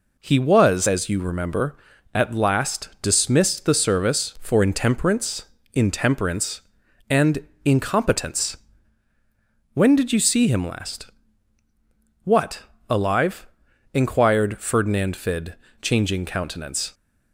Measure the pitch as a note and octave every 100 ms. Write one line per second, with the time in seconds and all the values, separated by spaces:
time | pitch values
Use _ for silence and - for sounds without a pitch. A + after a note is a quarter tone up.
0 | _ _ - C#3 C3 G#3 D3 F#2 F#2+ F#2
1 | - G2+ F2+ F2 F2 F#2+ C#3 - _ _
2 | _ G#2+ A2+ A2+ G#2 G2 C3+ - - _
3 | G2+ - - C3 F#3+ - - D3 - F#2
4 | G2+ C#3 - - - A2+ G2 G2 A#2+ B2+
5 | E3+ A3 - - - _ _ - G#2+ -
6 | A#2+ C#3 F#2 F2+ - - _ _ _ _
7 | _ C3+ D3+ D3+ - _ C#3+ C3+ - G#3
8 | - - - - - - _ _ _ _
9 | _ _ _ _ _ _ _ - A3 C#4+
10 | B3 A3 - A#3 A#3 G#2+ F2+ E2+ - -
11 | - _ _ _ _ _ _ _ _ _
12 | _ _ F3+ A3 - - - _ _ A2
13 | G2 G#2 E3+ - - _ _ _ _ C#3
14 | C3 - A2+ G#2+ G#2 G#2+ - A#2 G#2+ G2+
15 | F#2+ F2+ - E2+ E2 - _ _ - A#2
16 | G2 F#2+ F2 F#2+ E2+ E2+ D2 C2+ - _
17 | _ _ _